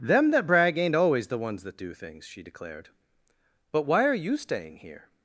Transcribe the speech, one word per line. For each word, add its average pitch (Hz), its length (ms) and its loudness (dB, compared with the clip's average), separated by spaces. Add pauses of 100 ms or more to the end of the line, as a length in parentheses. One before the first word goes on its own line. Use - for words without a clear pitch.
"Them 240 300 4
that 262 160 0
brag 170 320 4
ain't 170 160 2
always 156 320 2
the 127 100 -4
ones 110 240 -4
that 95 160 -12
do 87 160 -8
things," 80 340 -16
she - 200 -16
declared. 80 460 -14 (840)
"But 151 100 2
why 165 240 2
are 285 80 2
you 208 220 -2
staying 82 460 -8
here?" 76 280 -20 (160)